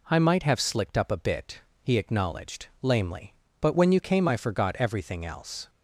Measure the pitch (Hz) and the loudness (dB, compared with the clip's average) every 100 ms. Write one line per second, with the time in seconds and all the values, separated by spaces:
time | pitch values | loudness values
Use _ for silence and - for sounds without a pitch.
0 | - 165 165 180 147 127 - 113 95 113 | 2 4 4 2 2 0 0 -2 -2 -2
1 | 101 92 - 80 - - _ _ - 117 | -2 -2 -2 -4 -6 -20 _ _ 0 0
2 | - 107 90 - - - - _ 131 120 | 0 -2 -2 -4 -12 -14 -16 _ 0 0
3 | 92 87 - _ _ _ 156 160 180 185 | 0 -6 -14 _ _ _ 0 4 4 4
4 | - 190 170 117 120 104 98 - 120 107 | 2 0 2 0 -2 -2 -2 0 -2 -2
5 | - 90 85 - - - - _ | -6 -8 -8 -10 -12 -14 -14 _